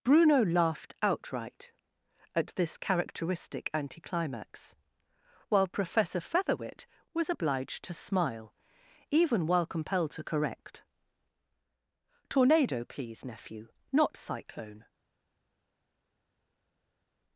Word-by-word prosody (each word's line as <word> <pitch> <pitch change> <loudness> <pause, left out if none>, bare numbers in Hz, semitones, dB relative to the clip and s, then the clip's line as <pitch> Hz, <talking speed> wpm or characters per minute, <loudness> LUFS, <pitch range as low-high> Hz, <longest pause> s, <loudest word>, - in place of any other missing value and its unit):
Bruno 295 -1 +8
laughed 170 -4 +1
outright - - -2 0.6
at - - +2
this 175 -4 0
characteristic 175 -1 -2
anticlimax, 155 - -5 0.7
while 195 -2 +5
Professor 195 +1 0
Featherwit 350 - -2 0.3
was 335 -1 0
obliged 140 - -1
to 175 - -4
smile, 135 - -2 0.6
even 290 - +4
while 175 +1 +3
compelled 165 0 -1
to 155 - -7
correct. 150 -1 -4 1.5
"Tornado, 265 - +5
please, 120 -3 -9
nephew; 115 -3 -11 0.2
not - - +3
cyclone." 105 0 -8
170 Hz, 85 wpm, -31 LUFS, 140-220 Hz, 1.5 s, Bruno